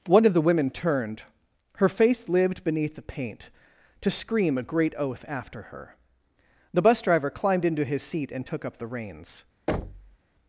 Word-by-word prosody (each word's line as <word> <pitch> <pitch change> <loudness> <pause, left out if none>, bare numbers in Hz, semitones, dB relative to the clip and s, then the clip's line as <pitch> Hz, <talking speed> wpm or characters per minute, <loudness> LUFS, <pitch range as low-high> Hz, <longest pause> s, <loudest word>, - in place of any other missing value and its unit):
One 205 +6 +8
of 220 - +7
the 170 - +5
women 155 -5 +3
turned, 130 -10 -2 0.5
her 190 - +4
face 230 +3 +3
lived 185 +2 +2
beneath 155 -2 -1
the - - -15
paint, 125 -8 -10 0.5
to - - +1
scream 190 - 0
a 125 - -3
great 160 +5 0
oath 135 -4 -4
after - - -9
her. - - -16 0.8
The 180 - +4
'bus 230 +2 +6
driver 165 -7 +3
climbed 185 +4 0
into 155 -3 +1
his 140 -2 -3
seat 155 -7 -5
and 130 0 -7
took 155 -1 -7
up 130 - -8
the 115 - -9
reins. 100 - -10
160 Hz, 170 wpm, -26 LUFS, 130-185 Hz, 0.8 s, One